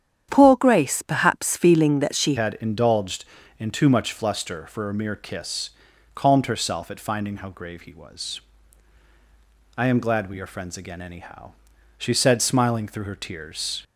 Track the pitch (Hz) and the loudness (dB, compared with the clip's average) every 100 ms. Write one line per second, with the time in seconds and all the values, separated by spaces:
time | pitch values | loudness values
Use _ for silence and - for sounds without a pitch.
0 | _ _ _ - 277 262 262 208 135 - | _ _ _ 8 8 8 4 4 2 -4
1 | - 131 180 - - - 175 165 151 143 | -4 2 2 2 -6 2 6 6 4 2
2 | 139 - - 131 107 - 113 107 120 110 | 0 -2 -2 0 -2 -4 -6 2 2 2
3 | 95 - - - - _ 110 - 147 120 | 0 -10 -14 -20 -20 _ -8 2 4 4
4 | - - 107 98 - 85 - - 104 101 | 0 -4 -4 -4 -8 -12 -12 -8 -6 -4
5 | 107 101 - 92 - - - _ _ _ | -4 -8 -10 -12 -8 -10 -10 _ _ _
6 | _ - 143 139 120 107 - 87 85 - | _ 0 4 4 2 -4 -4 -6 -8 -12
7 | - 107 104 101 98 90 87 85 - 78 | -6 -6 -6 -8 -12 -14 -14 -14 -18 -20
8 | 73 - - - _ _ _ _ _ _ | -20 -14 -12 -12 _ _ _ _ _ _
9 | _ _ _ _ _ _ _ - 123 123 | _ _ _ _ _ _ _ -2 0 2
10 | 113 113 95 95 95 - 90 95 92 87 | 0 -2 -4 -10 -12 -10 -12 -12 -14 -14
11 | 90 87 - - - _ _ _ _ _ | -14 -14 -18 -20 -20 _ _ _ _ _
12 | - 120 135 120 - 131 120 117 104 110 | -2 2 2 2 2 2 2 0 -6 -8
13 | 101 98 - 85 78 - - - - | -10 -10 -12 -12 -12 -10 -8 -8 -12